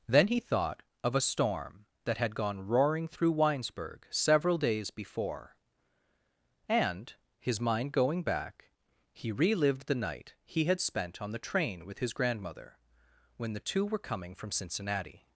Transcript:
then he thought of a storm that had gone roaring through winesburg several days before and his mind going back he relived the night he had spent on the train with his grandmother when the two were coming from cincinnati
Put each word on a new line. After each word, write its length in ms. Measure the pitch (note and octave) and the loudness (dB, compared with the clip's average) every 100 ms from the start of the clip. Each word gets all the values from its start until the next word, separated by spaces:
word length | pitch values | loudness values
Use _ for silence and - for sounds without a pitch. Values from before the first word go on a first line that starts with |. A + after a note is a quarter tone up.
| - | 6
then 200 | B2+ G#3 | 4 6
he 120 | A#3+ | 0
thought 440 | - G#2 E2 F2 _ _ | 0 0 0 -4 _ _
of 120 | B2 | 0
a 60 | B2+ | 0
storm 640 | - - A#2+ E2+ C#2+ F#2 G#2+ _ | 0 2 0 0 -8 -14 -20 _
that 120 | - A2 | -4 0
had 180 | A#2 | -2
gone 320 | A2 G#2 G2 G2 | 0 -4 -4 2
roaring 400 | A#2+ D3 D#3 E3 | 4 4 2 -4
through 240 | - E3 | 0 2
winesburg 720 | D#3 D3+ C#3+ A#2 - D#2+ E2 - | 4 2 2 -6 -8 -10 -10 -8
several 480 | - - D3+ F3 E3+ | -2 4 4 4 2
days 340 | C#3 A2 G2+ | 2 0 -4
before 640 | - G#2 - G2 D2 A#1 _ _ _ _ _ _ _ _ _ _ _ - | -10 -8 -4 -4 -4 -10 _ _ _ _ _ _ _ _ _ _ _ 0
and 420 | A3+ A#2 F2+ A#2 - _ _ | 2 2 -2 -12 -18 _ _
his 220 | C3 G#2 | -4 0
mind 320 | A#2 A2 C#3 | 0 0 0
going 320 | C#3 B2+ F3 | 2 2 2
back 480 | C3+ D#2+ D2 - _ _ _ _ _ | 0 -2 -4 -12 _ _ _ _ _
he 180 | - A#2 | -8 -6
relived 580 | G#2+ F3+ F3+ C#3+ C3 C3+ | 0 2 4 2 2 -2
the 80 | |
night 400 | C3 F#2+ C2+ - - | -2 -2 -6 -12 -20
he 200 | _ E3 | _ 0
had 140 | D#3 F#3 | 2 2
spent 420 | - G#2+ F2+ - | 0 -2 -4 -6
on 100 | G#2 | -6
the 80 | A2+ | -6
train 460 | - F#3+ C#3+ F2+ | -2 0 0 -4
with 140 | E2 G2+ | -10 -4
his 140 | A#2+ | -4
grandmother 640 | - B2 A2+ F2+ C#2+ A1 - _ _ _ _ _ | 0 -2 -2 -6 -8 -14 -18 _ _ _ _ _
when 160 | - A2+ | -6 -4
the 80 | G#2+ | -4
two 260 | - F#3+ | -2 -2
were 140 | G#3 G#3 | 0 -4
coming 340 | - G#2 F2+ | -4 -6 -6
from 180 | F#2 G#2+ | -10 -6
cincinnati 760 | - F2+ - G2+ G2+ E2 - _ | -6 -6 -6 -4 -4 -4 -14 _